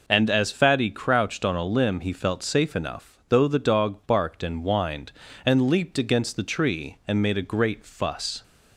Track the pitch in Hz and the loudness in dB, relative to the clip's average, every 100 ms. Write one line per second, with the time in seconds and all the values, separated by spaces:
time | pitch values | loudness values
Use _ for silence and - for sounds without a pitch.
0 | _ 104 107 107 101 - 139 135 110 - | _ 2 4 2 0 2 4 4 0 -4
1 | - 123 101 - 101 87 87 117 123 90 | 0 0 0 -2 -2 -2 -2 0 0 -2
2 | 90 87 95 90 - 143 147 92 73 57 | -6 -4 -4 -4 -2 -2 -2 -4 -6 -12
3 | - _ _ 123 143 143 123 107 107 101 | -18 _ _ 2 4 2 2 2 0 -6
4 | - 110 82 - 87 82 87 104 87 76 | 0 0 0 -6 -6 -4 -2 0 -2 -6
5 | 69 - - - 127 131 127 185 175 - | -12 -20 -20 -4 2 2 2 0 0 -4
6 | 113 120 117 - 101 - 151 82 69 - | 0 0 0 -6 -6 -2 -2 -2 -8 -12
7 | - 104 104 101 90 107 113 101 - - | -2 0 2 -2 -2 0 0 -2 -14 -6
8 | 85 73 - - _ _ _ | -6 -4 -10 -10 _ _ _